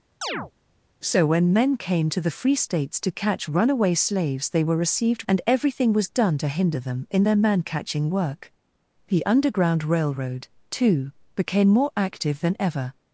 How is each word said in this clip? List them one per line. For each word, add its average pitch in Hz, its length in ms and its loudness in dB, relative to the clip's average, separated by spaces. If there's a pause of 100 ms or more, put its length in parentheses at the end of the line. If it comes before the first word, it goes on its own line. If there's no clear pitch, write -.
(1040)
So 175 220 2
when 175 260 2
men 254 240 2
came 165 340 0
to 175 100 -2
the 160 100 -2
free 269 240 0
states - 460 -4
to 190 100 -2
catch - 380 -4
runaway 196 480 2
slaves 156 520 -2
they 165 140 0
were 160 140 0
received 226 520 0
and 190 180 2
everything 254 460 0
was 208 180 0
done 196 280 2
to 147 100 -2
hinder 151 320 0
them 127 320 -6
in 190 100 2
their 214 140 2
man 208 260 2
catching 151 480 -4
work. 170 420 -4 (540)
The 185 180 0
Underground 196 600 2
Railroad, 139 640 -2 (240)
too, 151 400 0 (240)
became 202 320 2
more 247 280 4
active 185 440 -4
than 175 180 0
ever. 135 360 -2 (200)